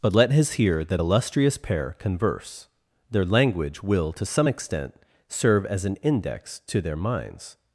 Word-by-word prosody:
But 105 - +1
let 120 +4 +6
his 150 0 +4
hear 90 -9 +2
that 90 +2 -2
illustrious 125 - +2
pair - - -4
converse: 95 -4 -4 0.4
their 100 -3 +1
language 90 - +2
will 90 -6 0
to 100 +4 -6
some 150 +8 +2
extent 140 - -3 0.3
serve 105 -2 +3
as 100 -1 -4
an 100 0 -2
index 110 - -3
to - - -1
their 80 -2 -5
minds. 115 +9 -6
100 Hz, 165 wpm, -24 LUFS, 90-125 Hz, 0.4 s, let